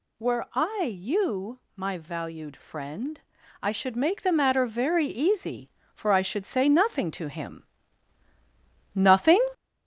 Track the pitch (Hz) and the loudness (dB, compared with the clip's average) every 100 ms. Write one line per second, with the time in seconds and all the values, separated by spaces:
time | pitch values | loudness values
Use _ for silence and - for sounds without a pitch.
0 | _ _ 226 240 - 247 349 440 294 185 | _ _ -2 -2 -4 -4 -2 -2 -4 -4
1 | 190 370 359 196 196 254 _ - 196 180 | -2 0 0 -2 -6 -10 _ -8 -6 -6
2 | 160 170 165 165 151 - - 156 139 160 | -6 -6 -6 -8 -10 -12 -12 -8 -8 -6
3 | 269 302 _ _ - - 208 220 262 226 | -8 -10 _ _ -20 -6 -6 -4 -6 -2
4 | 294 403 370 330 269 262 247 220 269 339 | -2 0 0 2 2 2 0 -2 0 0
5 | 285 220 320 415 165 123 - _ _ - | -2 0 0 0 -4 -10 -14 _ _ -4
6 | 214 190 190 208 196 254 285 294 453 - | 2 2 2 -6 -4 0 4 4 4 0
7 | 180 - 151 160 107 - _ _ _ _ | -4 -4 -8 -6 -10 -12 _ _ _ _
8 | _ _ _ _ _ _ _ _ _ 190 | _ _ _ _ _ _ _ _ _ 2
9 | 190 190 - 370 523 523 _ _ | 6 6 6 4 4 -4 _ _